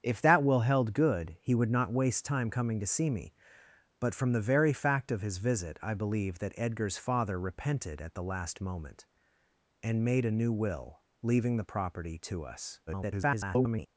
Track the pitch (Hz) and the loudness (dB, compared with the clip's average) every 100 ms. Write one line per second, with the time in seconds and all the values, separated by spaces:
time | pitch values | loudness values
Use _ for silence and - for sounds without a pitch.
0 | 120 113 156 170 139 127 117 135 117 104 | -2 4 6 8 6 4 4 4 2 2
1 | 156 95 80 85 - 120 117 123 104 123 | 2 2 -4 -8 0 2 4 2 2 2
2 | 131 - - 139 113 127 120 110 98 - | 0 0 -2 -2 -2 -2 -2 -2 -2 0
3 | 160 107 - _ - - - _ _ _ | 0 -2 -6 _ -20 -20 -20 _ _ _
4 | 123 - 123 120 104 139 156 135 147 139 | -4 0 0 2 2 4 4 2 0 0
5 | - 110 104 92 113 117 85 80 104 104 | -2 -4 -4 -2 -2 -2 -4 -8 -6 -4
6 | 104 107 98 87 98 - 117 113 104 - | -2 0 -2 -4 -8 -4 -4 -2 -4 -4
7 | - 123 107 90 92 - 143 143 90 73 | -2 -2 0 -2 -4 -4 -4 -4 -4 -8
8 | 82 - 90 92 85 - 95 90 71 50 | -10 -6 -6 -4 -6 -6 -6 -6 -8 -14
9 | - _ _ _ _ _ _ _ 113 113 | -20 _ _ _ _ _ _ _ -2 0
10 | 117 127 117 110 117 107 107 78 62 - | 2 2 2 0 0 0 -2 -4 -8 -18
11 | _ _ 117 120 117 117 98 107 92 - | _ _ 2 2 4 -2 -2 -4 -4 -4
12 | 82 82 - 90 67 60 - - - 95 | -8 -8 -6 -8 -8 -12 -14 -14 -8 -6
13 | 101 98 143 117 98 123 127 113 - | -4 0 0 0 0 0 0 -2 -4